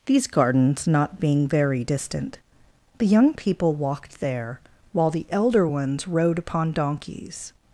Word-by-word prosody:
These 270 -2 +4
gardens 130 - +2
not 155 +4 +1
being 145 -2 +2
very 140 -4 +1
distant, 140 +3 -5 0.6
the 230 - 0
young 230 +9 +6
people 175 - -1
walked 145 -1 -6
there, 125 -2 -5 0.3
while 160 -2 +2
the 165 -1 -5
elder 220 -3 +3
ones 140 +2 -3
rode 170 0 +1
upon 165 -1 -3
donkeys. 150 -2 -6
155 Hz, 140 wpm, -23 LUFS, 140-175 Hz, 0.6 s, young